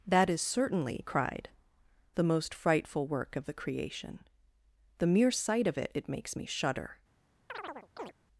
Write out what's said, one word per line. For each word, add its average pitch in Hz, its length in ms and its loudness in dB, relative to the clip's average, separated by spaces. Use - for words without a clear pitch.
"That 185 240 6
is 165 100 0
certainly," 196 640 0
cried, - 440 -2
"the 175 80 4
most 160 320 2
frightful 156 500 2
work 143 300 -4
of 139 100 -4
the 147 80 -8
creation. - 680 -6
The 170 100 2
mere 220 240 6
sight 226 360 0
of 156 100 0
it - 160 -4
it - 160 -6
makes - 300 -8
me 240 80 -8
shudder!" - 540 -4